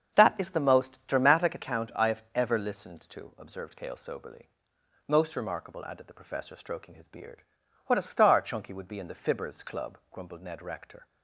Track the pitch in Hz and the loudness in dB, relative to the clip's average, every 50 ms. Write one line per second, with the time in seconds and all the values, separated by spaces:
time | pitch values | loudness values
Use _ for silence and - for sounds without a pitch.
0 | _ _ _ - 208 - - - 185 - - 165 143 139 131 131 131 - - - | _ _ _ 8 8 8 6 0 -6 -2 0 2 4 6 6 6 4 0 -16 -20
1 | _ - 139 131 131 139 151 165 175 165 - - - - 127 117 113 110 - - | _ 0 2 4 6 6 6 6 4 -2 -2 -4 -8 -4 -4 -4 -4 -4 0 0
2 | 110 113 110 - _ _ _ 123 123 113 120 110 101 104 101 - - 92 87 78 | 2 2 2 -2 _ _ _ -2 0 2 0 0 0 -4 -6 -6 -12 -14 -14 -16
3 | - _ - - - - _ - 82 80 - 95 85 78 - - - 67 62 - | -16 _ -14 -14 -14 -14 _ -18 -18 -12 -10 -10 -10 -10 -10 -10 -8 -8 -8 -8
4 | - - 73 69 67 62 57 - - _ _ _ _ _ _ _ _ _ _ _ | -8 -10 -10 -10 -10 -14 -16 -16 -20 _ _ _ _ _ _ _ _ _ _ _
5 | _ - 151 156 160 156 - 131 113 104 87 82 - - - 87 - - 87 - | _ 2 2 2 2 2 -2 -6 -4 -2 -4 -4 -6 -10 -12 -12 -10 -10 -10 -12
6 | - - - - - - - 71 - - - - - - 87 80 - - 87 82 | -14 -20 -20 -20 -12 -8 -8 -8 -8 -8 -18 -16 -8 -8 -8 -8 -8 -16 -20 -20
7 | 80 _ - - - - - _ _ _ _ _ _ _ _ _ _ - 254 208 | -20 _ -16 -14 -14 -14 -16 _ _ _ _ _ _ _ _ _ _ 0 0 0
8 | - - - - 220 185 131 101 - - 127 110 - - 95 95 92 90 104 101 | 0 -6 2 4 6 6 6 4 2 -2 -8 -8 -8 -8 -12 -12 -10 -8 -8 -8
9 | 90 82 85 - - 156 135 107 92 76 71 - - - - 82 62 58 - - | -8 -8 -12 -4 -2 -2 -2 -2 -4 -8 -8 -12 -14 -8 -6 -6 -6 -6 -10 -16
10 | _ _ - - 90 90 90 85 90 90 85 82 87 87 82 78 - _ - 85 | _ _ -14 -14 -12 -12 -12 -12 -10 -10 -10 -10 -8 -10 -10 -10 -12 _ -20 -20
11 | - _ _ _ | -20 _ _ _